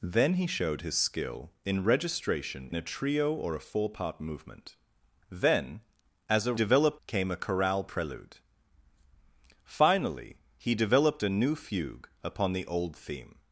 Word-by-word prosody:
Then 115 - +3
he 185 -1 +1
showed 80 - -1
his - - -2
skill - - -1
in 95 -1 -1
registration 115 - 0
a 85 - -1
trio 145 - 0
or 85 - -3
a - - -6
four 105 0 -2
part 105 - -6
movement; 75 -2 -11 0.5
then, 90 - +1 0.5
as 110 +1 +3
a 125 - +1
developed, 135 +7 +4
came 95 -3 -1
a 90 - -2
chorale 95 0 0
prelude. - - -7 1.3
Finally - - +2 0.2
he 120 - 0
developed 130 +6 +4
a 100 - +3
new 120 +10 +2
fugue 95 - -6 0.2
upon 95 -2 -1
the 95 -1 -3
old 85 -2 -3
theme. 70 -4 -11
100 Hz, 140 wpm, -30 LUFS, 90-130 Hz, 1.3 s, developed